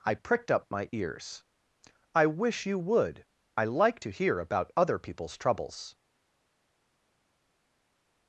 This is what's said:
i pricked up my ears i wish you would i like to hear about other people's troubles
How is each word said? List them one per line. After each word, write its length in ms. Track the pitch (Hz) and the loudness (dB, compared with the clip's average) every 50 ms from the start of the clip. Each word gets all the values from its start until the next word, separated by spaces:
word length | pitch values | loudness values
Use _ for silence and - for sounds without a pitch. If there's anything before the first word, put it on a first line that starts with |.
| - | 0
i 120 | 110 107 | -2 -2
pricked 340 | - _ - 233 233 - - | -2 _ -2 -2 0 2 2
up 160 | 131 101 - _ | 0 0 0 _
my 180 | 104 101 101 - | -6 -6 -6 -6
ears 520 | - 110 95 80 58 - - - - - _ _ _ _ _ _ _ _ - - _ _ _ _ _ | -4 -4 -4 -4 -4 -8 -12 -16 -16 -16 _ _ _ _ _ _ _ _ -20 -20 _ _ _ _ _
i 100 | 165 156 | 4 4
wish 400 | 156 156 165 226 240 208 - - | 4 2 0 -2 -2 -2 -2 -4
you 140 | 196 196 190 | -4 -4 -2
would 460 | 170 180 233 214 117 85 73 - - _ _ _ _ _ _ | 0 2 2 2 2 2 -4 -10 -20 _ _ _ _ _ _
i 100 | - 110 | 0 0
like 360 | 110 120 156 202 233 240 - | 0 2 4 2 2 2 0
to 100 | - 110 | -10 -10
hear 280 | 95 - 185 185 113 87 | -4 -2 0 0 0 0
about 320 | 85 - 104 95 87 - - | -2 0 0 0 0 0 2
other 220 | 160 185 160 117 92 | 2 2 2 2 -4
people's 380 | - - 87 - 85 82 - | -4 -10 -10 -8 -10 -10 -10
troubles 600 | - - 131 110 92 76 - - - - - - _ _ _ _ _ _ _ _ _ _ _ _ _ _ _ _ _ _ _ _ _ _ _ _ _ _ _ _ _ _ _ _ _ _ _ _ _ _ _ _ _ _ _ _ _ _ | -2 0 0 0 0 -2 -10 -10 -14 -16 -16 -18 _ _ _ _ _ _ _ _ _ _ _ _ _ _ _ _ _ _ _ _ _ _ _ _ _ _ _ _ _ _ _ _ _ _ _ _ _ _ _ _ _ _ _ _ _ _